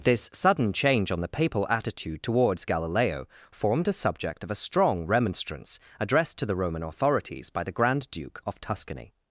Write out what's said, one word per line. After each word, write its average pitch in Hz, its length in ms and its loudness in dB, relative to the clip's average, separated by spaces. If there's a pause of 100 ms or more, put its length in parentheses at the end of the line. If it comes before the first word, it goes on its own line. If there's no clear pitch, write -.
This 123 300 2
sudden 135 400 4
change 120 380 2
on 87 100 -2
the 87 60 -2
Papal - 420 0
attitude 107 540 -4
towards 113 420 2
Galileo 82 640 0 (240)
formed 120 360 0
a 202 60 2
subject - 500 -2
of 87 60 -10
a 104 60 -2
strong 123 500 0
remonstrance 95 760 0 (200)
addressed 131 400 0
to 123 80 -2
the 101 80 0
Roman 87 260 0
authorities 82 720 -2
by 87 120 -4
the 87 80 -6
Grand 123 380 0
Duke - 380 -10
of 101 120 -8
Tuscany. - 540 -8 (160)